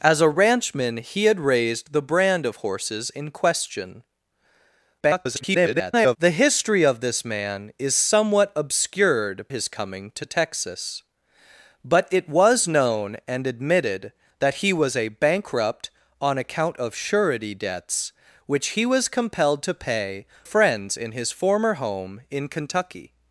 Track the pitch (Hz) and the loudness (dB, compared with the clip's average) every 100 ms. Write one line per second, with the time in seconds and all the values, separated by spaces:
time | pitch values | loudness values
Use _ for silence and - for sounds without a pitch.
0 | 156 156 160 147 214 247 - 139 123 117 | 4 6 4 6 4 4 -2 -4 -4 -4
1 | 117 196 214 202 139 123 117 113 - 147 | -6 2 2 2 2 2 2 -2 -2 -4
2 | 139 170 190 185 127 - 107 95 - 107 | 0 2 2 2 -2 -4 -6 -4 -6 -6
3 | 120 135 147 - 175 165 - - 92 101 | -8 -10 -12 0 0 0 -6 -8 -10 -14
4 | _ _ _ _ _ _ _ _ _ _ | _ _ _ _ _ _ _ _ _ _
5 | 147 180 127 - 131 190 175 160 - 240 | 0 0 -2 -6 0 2 4 2 0 2
6 | 214 120 175 160 285 - - 202 147 113 | 2 4 2 4 4 4 0 4 4 2
7 | 123 113 120 104 101 98 104 - 135 - | -4 -4 -6 -6 -4 -6 -10 -8 -2 0
8 | - 214 214 202 202 156 143 - - 185 | 2 2 4 2 2 0 -4 -4 -4 2
9 | 196 123 104 95 107 131 - - 98 95 | 2 2 -2 -8 -10 -8 -6 -6 -8 -8
10 | 101 - 143 175 160 - - 90 - - | -12 -14 -6 -2 -2 -4 -8 -10 -12 -12
11 | _ _ _ _ _ - _ _ 127 170 | _ _ _ _ _ -20 _ _ 2 2
12 | - 185 180 151 208 247 175 151 127 110 | 2 -2 0 4 6 4 2 2 2 0
13 | 101 113 - 127 131 120 143 180 123 95 | -4 -10 -6 -4 -4 -4 0 0 0 -6
14 | 104 _ _ _ 139 - 196 175 139 123 | -10 _ _ _ -2 0 0 2 0 0
15 | 110 107 151 185 - 123 110 - - _ | -4 0 0 0 -2 -2 -2 -2 -16 _
16 | _ _ 143 135 - - 165 156 120 - | _ _ -2 -2 -4 -2 -4 -2 -6 -6
17 | - 208 190 120 107 98 101 90 - - | -2 0 2 -2 -6 -6 -6 -6 -6 -6
18 | - _ _ _ - 139 - 214 240 262 | -6 _ _ _ -2 -2 0 0 2 2
19 | - - 233 - 147 147 - 170 - 113 | 0 -2 -4 0 0 0 -4 -6 -4 -4
20 | 98 98 - _ - 214 202 110 98 - | -4 -8 -14 _ -2 4 4 2 -6 -6
21 | 113 120 117 - 185 208 220 170 120 98 | -6 -6 -6 -2 0 2 0 -2 -4 -4
22 | 95 101 _ 139 143 165 147 180 180 180 | -8 -14 _ -8 -6 -8 -4 -4 -6 -14
23 | - _ _ | -20 _ _